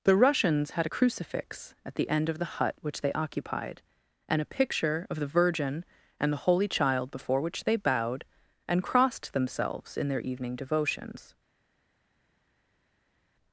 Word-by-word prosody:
The 195 - +7
Russians 190 - +5
had 165 -2 0
a 155 - -4
crucifix 250 -2 -2
at - - -10
the - - -1
end 155 +1 +1
of 160 0 -2
the 175 - -2
hut - - 0
which 150 -1 -5
they 140 - +1
occupied, 155 -1 -4 0.5
and 155 0 +3
a - - -2
picture 165 - 0
of - - -3
the 145 - -1
Virgin 165 -1 +2 0.4
and 150 - +3
the 145 - -4
Holy 185 +3 +4
Child 130 -5 +1
before 130 0 -1
which 165 +2 -4
they 225 - +3
bowed 130 - 0 0.5
and 175 +1 +3
crossed 250 +5 +2
themselves 130 -2 -3
in - - 0
their 135 -1 -1
evening 125 -1 -5
devotions. 145 - -3
155 Hz, 155 wpm, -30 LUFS, 135-175 Hz, 0.5 s, The